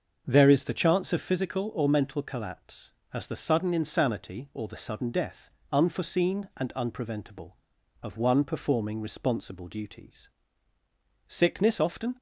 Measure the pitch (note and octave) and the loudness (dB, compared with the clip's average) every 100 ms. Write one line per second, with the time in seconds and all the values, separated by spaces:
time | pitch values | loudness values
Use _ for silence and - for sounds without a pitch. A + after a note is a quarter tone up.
0 | _ _ - C3 C#3 C#3 - - E3 F#3 | _ _ 4 8 8 8 4 0 2 2
1 | F3 D#3+ - F3+ F#3 F#3+ G#3 D#3+ C#3+ D3 | 0 -4 -2 -2 -2 -4 -6 0 2 2
2 | C3+ D3 C#3 B2+ G2 - _ - - _ | 2 -4 -6 -6 -6 -10 _ -18 -18 _
3 | _ B2 - A2+ - D#3+ F3+ E3+ D#3 - | _ -10 -6 -8 2 2 2 0 0 2
4 | C3+ G#2 - G2 C#3 - G#2+ - - G#2+ | 2 0 -6 -10 -10 -8 -8 -8 -8 -4
5 | A#2+ F3+ A2+ - - _ _ C#3 E3+ - | -2 -2 -4 -10 -20 _ _ 2 2 0
6 | - F3+ F3+ G3 G3 - B2+ C3+ A#2+ G#2+ | -4 0 0 -2 -8 -6 -6 -2 -4 -4
7 | A2+ G#2+ - F#2+ E2+ _ _ _ _ _ | -6 -6 -8 -14 -16 _ _ _ _ _
8 | A2+ A2+ B2 C3 C#3+ D#3 - B2 G#2+ A2 | -12 0 4 4 2 -2 0 0 0 -4
9 | G#2+ - - A2+ - F2+ F2+ G#2+ G#2 - | -6 -2 -2 -2 -4 -12 -8 -8 -10 -12
10 | - - - _ _ _ _ _ _ _ | -20 -20 -20 _ _ _ _ _ _ _
11 | _ _ _ - F3 - G#3 - E3 - | _ _ _ 2 2 4 0 2 -2 -2
12 | A#3 B3+ | -6 -4